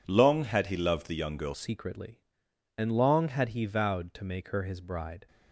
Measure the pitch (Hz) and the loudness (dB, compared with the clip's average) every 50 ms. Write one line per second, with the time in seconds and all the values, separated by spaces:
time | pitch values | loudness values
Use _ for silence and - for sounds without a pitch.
0 | _ - 95 107 127 143 151 160 151 110 117 104 92 95 95 85 87 87 85 80 | _ 4 6 8 8 8 6 4 -2 0 0 0 0 0 -2 0 2 2 2 0
1 | - - 85 78 78 76 76 71 78 71 71 - - - 110 - - 95 - - | -2 -6 -4 -4 -2 -4 -4 -4 -6 -6 -6 -6 -6 -8 -8 -6 -8 -10 -10 -10
2 | 101 - 113 _ _ _ _ _ _ _ _ _ _ _ _ - 110 113 113 113 | -12 -14 -16 _ _ _ _ _ _ _ _ _ _ _ _ -4 -2 0 2 4
3 | 127 139 151 160 165 156 127 139 131 120 117 120 113 101 101 107 107 104 98 90 | 4 6 4 4 2 0 0 -2 -2 -2 0 -4 -4 0 0 0 2 2 0 -2
4 | 85 87 _ - 101 95 92 92 - - - 101 95 95 92 90 90 87 90 85 | -4 -8 _ -10 -8 -6 -6 -6 -6 -4 -4 -4 -4 -4 -6 -8 -8 -6 -6 -6
5 | 80 80 85 90 - _ _ _ _ _ | -6 -8 -10 -14 -16 _ _ _ _ _